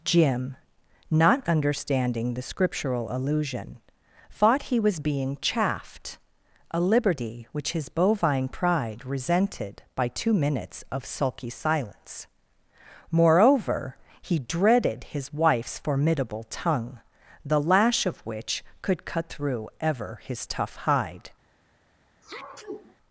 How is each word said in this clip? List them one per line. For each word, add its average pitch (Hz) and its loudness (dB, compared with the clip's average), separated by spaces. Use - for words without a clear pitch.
Jim, 135 2
not 165 4
understanding 131 0
the 120 -4
scriptural 123 -2
allusion, 131 -2
thought 240 2
he 240 0
was 202 2
being 139 -2
chaffed, - -4
a 170 0
liberty 175 2
which - -6
his 156 -4
bovine 165 2
pride 131 -2
resented 135 -2
by 123 0
two - 0
minutes 143 -2
of 131 -6
sulky - -4
silence. - -6
Moreover, 165 4
he 165 0
dreaded 170 2
his - -6
wife's 147 0
formidable 139 0
tongue, 127 -2
the 147 2
lash 196 2
of - -4
which 110 -6
could - -2
cut - -4
through 131 -4
ever 120 -2
his - -6
tough - -4
hide. 107 -2